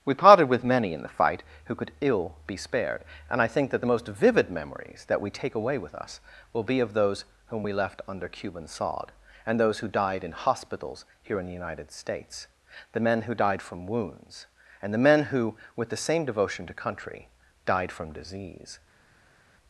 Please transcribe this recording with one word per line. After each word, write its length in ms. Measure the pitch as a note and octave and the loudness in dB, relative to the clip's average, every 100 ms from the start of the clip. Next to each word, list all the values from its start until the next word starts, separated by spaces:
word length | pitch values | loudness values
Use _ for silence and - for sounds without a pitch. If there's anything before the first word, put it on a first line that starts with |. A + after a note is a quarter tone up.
We 120 | - | 0
parted 340 | C3 F#3 G3 C#3 | 8 10 12 10
with 140 | A#2+ | 4
many 300 | B2 B2+ G#2 | 4 2 2
in 100 | D2+ | -4
the 120 | - | -8
fight 280 | - D#2 F2 - - - | 2 2 2 -10 -20 -8
who 100 | A#2 | -6
could 160 | A2 - | -6 -2
ill 360 | C#3+ G#2+ E2+ - - | 0 0 -2 -10 -10
be 100 | G2 | -10
spared, 480 | - B2+ D#2 A1+ - - - | -4 -2 -2 -6 -10 -20 -4
and 120 | B2 | 0
I 60 | A2+ | 2
think 220 | D#3 C3 | 2 0
that 100 | A2 | 0
the 120 | A#2+ | 0
most 140 | A#2 A2 | 0 -2
vivid 420 | G2+ G#3 A3 A2+ | 2 4 4 0
memories 560 | E2+ D2 - - - - | -4 -8 -12 -16 -20 -4
that 120 | - | -2
we 100 | G2+ | -2
take 260 | - C#3 A2+ | -6 -6 -4
away 200 | A2 C#3 | -4 -4
with 160 | D#2 | -8
us 280 | - - - - - - | -12 -14 -16 -20 -20 -8
will 100 | A#2+ | -6
be 160 | G#2+ C3 | 0 0
of 160 | A2+ | 2
those 300 | G#2+ G2+ G2+ - _ _ | 2 2 0 -10 _ _
whom 180 | A2+ | -6
we 100 | G#2 | -4
left 300 | G2+ F#2+ - - | -2 -2 -6 -12
under 220 | F#2+ E2+ | -10 -10
Cuban 400 | - G#2+ E2+ D2+ | -10 -10 -10 -14
sod 440 | - F#2+ - - - - - - | -6 -4 -4 -10 -18 -20 -12 -2
and 120 | A2+ | 2
those 200 | A2 G#2 | 2 2
who 100 | G#2+ | -2
died 340 | G#2+ G2 F#2+ | 0 0 -2
in 100 | F2+ | -8
hospitals 760 | D#2+ - B2 - - D2 - - _ | -2 -2 -2 -6 -10 -10 -12 -18 _
here 180 | - G#2 | -6 -4
in 60 | F2+ | -4
the 80 | |
United 380 | F2+ F2 D#2+ D2+ | -8 -8 -10 -12
States, 540 | - - F#2+ - - - _ _ - - | -12 -8 -8 -10 -18 -18 _ _ -20 -8
the 80 | A2+ | 0
men 220 | A2+ A2+ | 2 2
who 120 | A#2 | -2
died 280 | A#2 G#2 G2 | 0 0 0
from 260 | - F2+ F2+ | -6 -12 -6
wounds, 580 | A#2 F#2 - - - - _ - - | -4 -4 -10 -20 -20 -20 _ -20 -10
and 100 | G2+ | -4
the 120 | G#2+ | 4
men 200 | C#3 D3+ | 6 6
who, 300 | C#3+ C3 A2+ G#2 - - | 4 0 -2 -4 -14 -8
with 120 | A#2 | -6
the 80 | - | -4
same 300 | - D#3+ C#3 | -2 0 0
devotion 400 | G#2 F#2+ - E2+ | 0 0 -2 -10
to 80 | |
country, 540 | - A2+ G2+ - - - _ _ _ | -8 -8 -8 -12 -14 -20 _ _ _
died 260 | - F#2+ F2+ | 0 0 0
from 220 | - D#2+ | -8 -12
disease. 680 | D2+ E2+ G2 F#2 - - - _ _ _ _ _ _ _ _ | -12 -12 -12 -12 -14 -20 -20 _ _ _ _ _ _ _ _